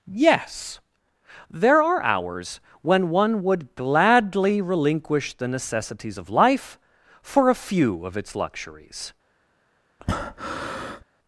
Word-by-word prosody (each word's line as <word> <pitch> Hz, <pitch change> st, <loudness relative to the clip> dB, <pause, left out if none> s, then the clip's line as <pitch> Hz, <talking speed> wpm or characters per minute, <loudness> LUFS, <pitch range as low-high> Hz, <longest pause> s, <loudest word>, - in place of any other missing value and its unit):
Yes! 250 Hz, -, +1 dB, 0.7 s
There 290 Hz, +7 st, +5 dB
are 345 Hz, +3 st, +1 dB
hours 90 Hz, 0 st, -3 dB, 0.2 s
when 185 Hz, +2 st, +2 dB
one 205 Hz, +4 st, +1 dB
would 185 Hz, -9 st, -2 dB
gladly 195 Hz, -, +3 dB
relinquish 150 Hz, -5 st, -2 dB
the 125 Hz, -, -7 dB
necessities 110 Hz, -4 st, -7 dB
of 95 Hz, -4 st, -14 dB
life 245 Hz, +5 st, +2 dB, 0.4 s
for 275 Hz, -2 st, +2 dB
a 255 Hz, -, +5 dB
few 155 Hz, -, -2 dB
of 95 Hz, -, -10 dB
its -, -, -9 dB
luxuries. 75 Hz, -1 st, -9 dB
175 Hz, 100 wpm, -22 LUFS, -, 0.7 s, There